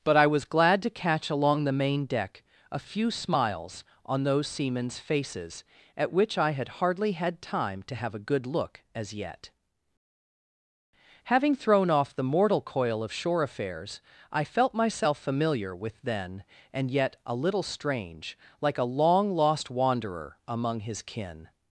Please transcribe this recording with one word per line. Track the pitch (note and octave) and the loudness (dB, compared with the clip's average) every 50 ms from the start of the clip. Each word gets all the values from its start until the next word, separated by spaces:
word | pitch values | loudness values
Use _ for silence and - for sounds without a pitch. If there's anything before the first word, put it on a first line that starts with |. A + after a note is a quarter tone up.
| _ | _
But | D#3 D3+ | 6 8
I | D3+ D3 | 8 8
was | D3 D3+ D3 - | 8 6 2 0
glad | _ - D#3+ E3 E3+ F#3+ G3+ | _ 2 4 6 6 6 4
to | F#3+ A#3+ | 2 -4
catch | _ - - E3+ D#3 D#3 - - | _ -2 0 0 0 0 0 -2
along | D#3 C#3+ C#3+ C#3+ D3 D3+ D3 | -2 2 4 4 4 4 2
the | C#3 | 0
main | C3+ C#3 C#3 C#3 C#3+ C#3+ C#3+ | 2 2 0 0 0 -2 -2
deck | B2+ C3 A2+ G2 F#2+ - - _ _ _ _ _ _ | -2 -2 -2 -2 -4 -8 -20 _ _ _ _ _ _
a | - C#3+ | -10 -10
few | - - - G3+ A3 A#3 | -10 -8 -4 -2 -2 -2
smiles | - - - - E3 C#3+ B2 G#2+ F#2+ E2 E2 F2+ - - - _ _ _ _ | -2 -4 -2 0 2 2 2 0 0 -4 -8 -12 -14 -16 -20 _ _ _ _
on | - C3 C3+ C3+ | -2 -2 0 2
those | C#3 C#3 C#3+ D3 | 2 2 2 0
seamen's | - - - C#3+ C3 B2 B2 B2 B2 - | -2 -4 -4 -2 -2 -2 -2 -4 -6 -8
faces | - - - D#3+ C#3+ C3+ - - F#2+ E2+ E2 - - _ _ _ - - _ _ | -10 -4 -2 -2 -2 -2 -4 -8 -10 -10 -10 -14 -16 _ _ _ -20 -20 _ _
at | - C#3+ A#2+ | -4 -4 0
which | - F3+ G#3 G#3+ - | 2 0 0 2 2
I | F#3+ D#3 D3+ | 0 0 0
had | D3+ C3+ - - - - | 0 -2 -6 -6 -4 -2
hardly | F#3 F3+ F3+ F3+ G#3+ G#3+ | 0 0 0 0 -2 -2
had | F#3+ D#3 F3 F3 F3 - | -2 -2 -4 -4 -4 -6
time | - - - F3+ B2+ G2+ F#2+ G2 F#2+ | -10 -6 -4 -2 -2 -2 -4 -8 -10
to | - B2+ | -10 -8
have | A2+ B2 A2+ G2+ | -6 -6 -6 -6
a | G#2+ G#2 | -8 -4
good | - C#3+ C#3 A#2+ | -2 -2 -2 -2
look | B2 D3+ D#3+ G#2 - _ - _ _ _ | -2 -4 -4 -4 -4 _ -20 _ _ _
as | A2+ A2 - A2 | -10 -8 -8 -8
yet. | G#2 G2 E2 - _ - - _ _ _ _ _ _ _ _ _ _ _ _ _ _ _ _ _ _ _ _ _ _ _ _ _ _ _ _ _ _ _ - - - _ | -8 -8 -8 -10 _ -18 -20 _ _ _ _ _ _ _ _ _ _ _ _ _ _ _ _ _ _ _ _ _ _ _ _ _ _ _ _ _ _ _ -20 -20 -20 _
Having | - A#3+ C4 C#4 D4+ C#4+ | 2 2 4 4 4 2
thrown | - - A3 G#3 G3 F#3+ F3 | 2 4 4 4 6 6 4
off | D#3+ C#3+ C#3+ - - | 4 4 2 0 -2
the | - C3 | -2 0
mortal | C3 C#3+ F3 G3+ G#3+ G3+ D3 | 2 4 4 4 4 2 0
coil | - - - C#3 B2+ A#2 A2+ A2 A2 | 0 -2 0 0 2 2 0 -2 -2
of | G#2+ - | -4 -6
shore | - - E3+ F3 E3+ D3+ | -4 -2 0 2 2 0
affairs, | - - - A2 F#2+ F2 D#2+ F#2 G#2+ - - _ - - - - _ | -2 -2 -6 -6 -6 -6 -8 -10 -12 -14 -16 _ -20 -20 -20 -18 _
I | - D3+ D3 | -4 -4 -4
felt | - - A#3 B3+ B3+ - | 0 2 2 2 2 2
myself | A3 A3+ A3+ - - F3+ D3+ D3 - | 0 0 0 0 0 0 0 0 0
familiar | - D3 C3+ C#3 D#3 D#3+ D3+ A2+ G2 F#2+ F2+ | -4 -2 0 0 2 2 0 0 -4 -6 -6
with | F2 G#2 A2+ - _ | -6 -8 -8 -8 _
then | - B2+ A2+ G2+ F#2 F2+ F#2 G2 - _ - - - _ - | -6 -4 -4 -4 -4 -8 -10 -14 -14 _ -20 -20 -20 _ -6
and | C3+ C3+ B2+ | -4 -4 0
yet | B2+ C#3 C3+ C3 - _ _ | 0 0 0 0 -4 _ _
a | - A#2+ | -6 -4
little | A#2+ C#3 F#3 G#3 G3 - | -2 -2 -2 -2 -2 -4
strange, | - - - - D3 C3+ A#2+ G2 E2+ E2 D#2 - - - _ - - _ _ | -4 -10 -6 -4 -2 -2 -2 -4 -8 -12 -12 -14 -14 -16 _ -20 -20 _ _
like | D3 D3 C#3 - | -2 -2 0 0
a | B2+ | -2
long | A#2+ B2+ C#3 D3+ E3 F3 F#3+ G#3 G#3 | -2 2 2 4 4 6 4 2 2
lost | F#3 E3 D3+ D3+ D#3 C#3+ - - | 2 2 4 2 2 0 -4 -6
wanderer | B2 B2 C3 C3 B2+ B2 A2 G2+ F2+ E2 D2+ C#2+ - _ _ | -2 0 2 2 2 0 -2 -4 -6 -8 -10 -12 -14 _ _
among | - A#2+ A#2 A#2+ A#2 A#2 A2+ | -6 -4 -2 -2 -2 -4 -4
his | G2+ A#2 G#2+ - - | -6 -8 -8 -8 -10
kin. | - - A#2 G2+ F2 D#2+ D#2+ D#2+ - _ _ _ _ | -10 -10 -10 -10 -10 -12 -16 -18 -20 _ _ _ _